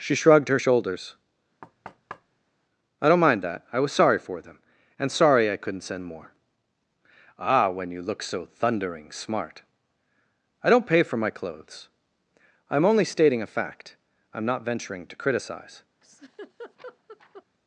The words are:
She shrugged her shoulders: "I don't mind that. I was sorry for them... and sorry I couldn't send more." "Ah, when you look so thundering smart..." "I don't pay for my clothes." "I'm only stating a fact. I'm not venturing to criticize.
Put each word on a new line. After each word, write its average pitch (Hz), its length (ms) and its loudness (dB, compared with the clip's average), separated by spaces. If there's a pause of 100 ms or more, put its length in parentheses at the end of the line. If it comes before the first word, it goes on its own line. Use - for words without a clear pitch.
She - 140 -2
shrugged 151 320 6
her 135 100 0
shoulders: 120 600 0 (1800)
"I 139 80 2
don't 170 160 6
mind 123 160 4
that. 87 320 -8
I 120 80 -2
was 139 100 0
sorry 135 280 4
for 87 240 -10
them... 82 160 -20 (400)
and 139 120 -2
sorry 127 400 4
I 98 60 -4
couldn't 95 240 -8
send 92 240 -10
more." 82 300 -16 (1040)
"Ah, 107 320 2
when 92 200 -6
you 87 120 -10
look 98 200 -6
so 90 220 -8
thundering 90 680 -4
smart..." 98 520 -8 (1000)
"I 147 60 0
don't 233 180 4
pay 170 160 2
for - 140 -4
my 110 140 -2
clothes." - 580 -14 (800)
"I'm 143 160 2
only 208 220 4
stating 139 340 2
a 104 60 -8
fact. - 500 -8 (380)
I'm 110 100 -6
not 123 220 -4
venturing 107 400 -8
to - 100 -18
criticize. - 680 -6 (1800)